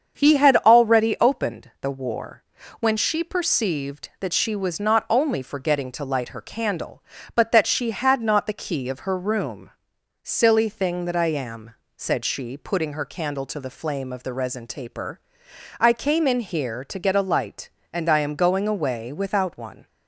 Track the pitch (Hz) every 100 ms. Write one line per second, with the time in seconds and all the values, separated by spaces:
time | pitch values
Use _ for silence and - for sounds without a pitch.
0 | _ - 294 294 277 254 - 233 220 226
1 | 220 - 254 - 131 - - _ 139 135
2 | 127 107 92 - _ _ - - 226 220
3 | - 320 330 359 339 - 214 151 139 143
4 | - _ - - - 208 185 170 208 220
5 | - 240 311 165 131 139 143 143 127 -
6 | 135 131 123 117 - 220 220 175 92 -
7 | _ - - - 226 226 - - 233 208
8 | 254 262 220 208 - 202 - 160 123 131
9 | - 185 185 220 143 101 95 _ _ _
10 | _ _ - - 226 220 220 - 185 175
11 | 175 175 170 147 123 113 110 - _ _
12 | - 135 - - 120 135 - 185 156 147
13 | 139 - 151 143 135 151 131 - 156 139
14 | 127 127 131 123 127 123 117 - 120 -
15 | 95 180 _ _ - - - - 240 240
16 | 285 320 302 247 202 165 127 113 143 185
17 | 190 196 190 156 104 - - _ _ 170
18 | 165 151 147 147 180 190 208 208 143 120
19 | 117 151 196 202 190 - 113 104 101 _